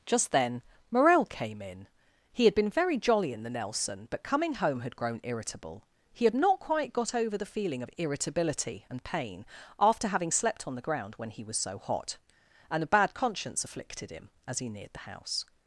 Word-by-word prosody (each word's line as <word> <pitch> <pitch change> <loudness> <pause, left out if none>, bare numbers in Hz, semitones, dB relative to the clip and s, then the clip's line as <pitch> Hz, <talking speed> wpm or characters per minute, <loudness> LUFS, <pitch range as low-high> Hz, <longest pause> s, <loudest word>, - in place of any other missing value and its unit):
Just 240 0 +3
then 120 -1 +2 0.3
Morel 290 +5 +7
came 110 -4 -8
in. 95 0 -13 0.5
He 240 - +3
had 215 - +8
been 210 -1 +3
very 335 - +2
jolly 210 - +3
in 110 -1 -11
the 115 - -8
Nelson, 105 -2 -4
but - - -7
coming 295 +2 0
home 135 - 0
had 120 -1 -8
grown 115 -1 -4
irritable. 110 -9 -8 0.3
He 235 - -1
had 230 +1 +6
not 380 +8 +4
quite 310 -8 -1
got 240 -1 -1
over 225 -3 0
the 210 - -6
feeling 185 - -4
of - - -10
irritability 150 - -2
and 125 0 -10
pain, 100 -1 -6 0.3
after 220 +2 +5
having 180 -5 -1
slept 225 +5 +2
on 135 -3 -7
the 125 - -9
ground 120 -10 -4
when 115 -1 -8
he 115 +2 -13
was 110 +1 -3
so 100 -2 -2
hot; - - -5 0.5
and 160 0 0
a 160 +5 -5
bad 200 -3 +6
conscience 240 -8 -2
afflicted - - -11
him - - -15 0.2
as 130 0 -3
he 125 -2 -7
neared 105 -1 -13
the - - -13
house. - - -4
160 Hz, 205 wpm, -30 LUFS, -, 0.5 s, had